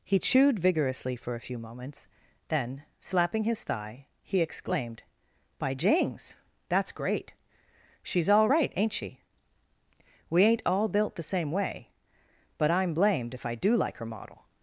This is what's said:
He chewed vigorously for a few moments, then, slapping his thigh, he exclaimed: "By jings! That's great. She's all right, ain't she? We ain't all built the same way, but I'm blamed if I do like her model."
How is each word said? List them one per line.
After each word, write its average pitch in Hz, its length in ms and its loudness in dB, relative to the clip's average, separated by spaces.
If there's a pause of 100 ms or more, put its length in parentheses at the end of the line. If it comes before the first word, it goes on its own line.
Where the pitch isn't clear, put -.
He 196 160 2
chewed 262 400 4
vigorously 151 560 0
for 120 200 -6
a 117 40 -8
few 123 180 -8
moments, 123 500 -10 (420)
then, 127 340 -2 (160)
slapping 185 460 0
his 226 180 0
thigh, 113 420 -8 (180)
he 185 180 0
exclaimed: 131 640 -4 (540)
"By 139 160 -2
jings! 185 600 0 (340)
That's 190 220 0
great. 165 420 -6 (680)
She's 170 260 0
all 214 200 6
right, 269 280 2
ain't 160 180 0
she? 101 280 -8 (1080)
We 175 140 4
ain't 226 200 2
all 196 240 2
built 202 260 0
the 160 80 -6
same 165 280 -2
way, 160 380 -4 (680)
but 151 140 2
I'm 180 240 0
blamed 147 400 0
if - 100 -12
I 120 100 -2
do 202 220 2
like 117 220 -2
her 117 60 -6
model." - 400 -12 (180)